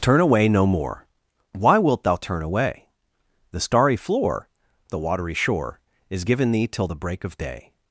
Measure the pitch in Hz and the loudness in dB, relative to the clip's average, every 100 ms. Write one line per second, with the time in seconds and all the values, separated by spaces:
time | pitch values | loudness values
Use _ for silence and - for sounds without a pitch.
0 | 123 143 175 113 107 104 98 90 67 52 | 4 4 4 4 4 4 4 2 -2 -8
1 | _ _ _ _ _ 98 113 208 170 123 | _ _ _ _ _ 0 4 4 2 0
2 | - 87 - 87 78 101 131 - _ _ | 0 -2 -4 -6 -4 -2 -4 -6 _ _
3 | _ _ _ _ _ 87 - 117 139 120 | _ _ _ _ _ -10 0 2 2 0
4 | - 233 208 57 - _ _ _ _ 92 | -2 -2 -2 -4 -10 _ _ _ _ -6
5 | 80 90 85 80 - 92 62 - _ _ | -4 -4 -4 -4 -2 -2 -4 -12 _ _
6 | _ 95 90 123 123 113 113 - 92 76 | _ -6 -2 0 2 0 -2 -4 -6 -4
7 | 87 90 92 - 71 60 _ _ _ | -8 -8 -10 -10 -10 -10 _ _ _